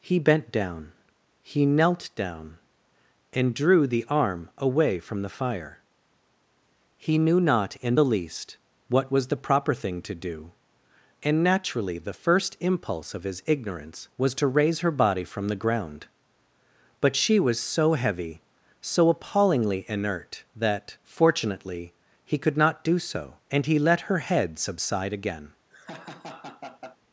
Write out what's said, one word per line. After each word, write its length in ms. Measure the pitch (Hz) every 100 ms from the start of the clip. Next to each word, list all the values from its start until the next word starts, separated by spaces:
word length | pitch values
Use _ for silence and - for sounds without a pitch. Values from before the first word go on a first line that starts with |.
He 140 | - 175
bent 340 | 147 156 -
down; 420 | 113 95 85 78 - _ _ _ _
he 220 | - 147
knelt 440 | 143 147 165 175 -
down 420 | - 95 82 80 82 _ _ _ _ _ _ _
and 220 | 127 127
drew 320 | 117 151 185
the 180 | 135 117
arm 440 | - 151 113 87 85 -
away 420 | 135 131 147 90
from 220 | - 104
the 80 | 98
fire. 540 | - 127 101 76 - _ _ _ _ _ _ _ _ _ _ _ _
He 200 | - 156
knew 240 | 160 175
not 340 | 170 117 98 -
in 200 | 123
the 100 | 123
least 520 | 139 104 82 - - - _ _ _
what 220 | 127 131
was 160 | 135 131
the 100 | 131
proper 360 | - 139 143
thing 300 | 123 98 90
to 100 | -
do; 400 | 87 87 80 85 _ _ _ _ _ _ _
and 200 | 147 156
naturally 540 | 175 190 - 123 95 85
the 160 | 87
first 440 | - - 185 - -
impulse 560 | 180 185 - 85 -
of 80 | 95
his 180 | 95 92 -
ignorance 600 | 147 107 85 76 - - -
was 160 | 131
to 120 | 127 139
raise 340 | 139 151 160
her 100 | 175
body 320 | 139 110 92
from 240 | 87 - 101
the 80 |
ground. 500 | 101 113 117 82 76 - _ _ _ _ _ _ _ _ _
But 140 | 143
she 240 | 135 - 214
was 200 | 135 117
so 340 | - - 156
heavy, 500 | 151 120 87 82 80 _ _ _ _
so 300 | - - 165
appallingly 720 | 165 - 202 202 139 107 95 95
inert, 560 | 104 104 90 - - _
that, 420 | 110 110 101 - -
fortunately, 920 | _ - 165 160 110 95 95 87 87 _ _ _
he 140 | _ 147
could 180 | 156
not 280 | 147 156 -
do 160 | - 175
so, 400 | - - 69 - _
and 160 | 143
he 140 | 135 151
let 220 | 151 170
her 180 | - 185
head 400 | - 165 90 78
subside 520 | - 82 - 98 98
again. 420 | 101 98 80 73 _ _ - - - - - 160 - 143 - 139 - 131 _ _